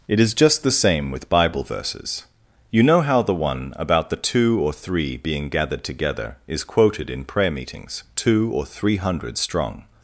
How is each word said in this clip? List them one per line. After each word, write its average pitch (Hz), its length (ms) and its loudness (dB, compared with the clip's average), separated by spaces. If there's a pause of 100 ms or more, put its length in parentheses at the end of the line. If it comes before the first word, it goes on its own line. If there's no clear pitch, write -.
It 107 120 2
is 110 140 4
just - 300 4
the 131 80 2
same 76 400 2
with 67 180 -10
Bible 85 340 2
verses. - 640 -8 (440)
You 113 140 6
know 165 180 6
how 139 200 2
the 101 140 2
one 67 400 -4
about 80 340 0
the 87 60 -2
two 117 460 2
or 73 120 0
three 78 440 -4
being 73 300 -4
gathered 71 360 -2
together, 62 540 -6 (100)
is 76 160 -6
quoted - 480 2
in 65 120 -8
prayer 92 280 0
meetings - 520 -12 (120)
two 113 380 2
or 71 120 -2
three 107 300 -2
hundred 87 420 -4
strong. 62 460 -4 (200)